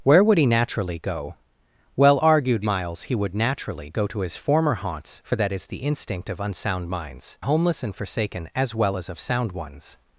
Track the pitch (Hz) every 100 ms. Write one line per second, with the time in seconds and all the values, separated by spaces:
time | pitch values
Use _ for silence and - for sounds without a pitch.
0 | 131 160 208 185 135 117 120 - 92 85
1 | 98 85 73 - _ _ _ _ _ -
2 | 139 143 160 156 127 113 107 95 87 85
3 | - 117 101 104 117 135 - 78 73 113
4 | 104 107 90 - - 156 156 104 98 76
5 | - - - 104 101 95 - 92 143 147
6 | - 92 - 87 101 95 110 92 85 90
7 | 76 64 - - 113 160 175 165 113 -
8 | 101 - 107 92 82 135 131 110 101 95
9 | 87 82 - 123 117 90 73 71 - -
10 | _